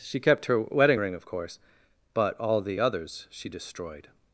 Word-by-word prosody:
She 135 - -6
kept 145 +3 +4
her 125 -2 +3
wedding 140 +3 +4
ring, 100 -4 -3
of 85 - -14
course, - - -9 0.6
but - - 0
all 110 -2 +1
the 100 -1 -5
others 85 - -2
she - - -12
destroyed. 80 -5 -12
110 Hz, 180 wpm, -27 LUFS, 90-130 Hz, 0.6 s, kept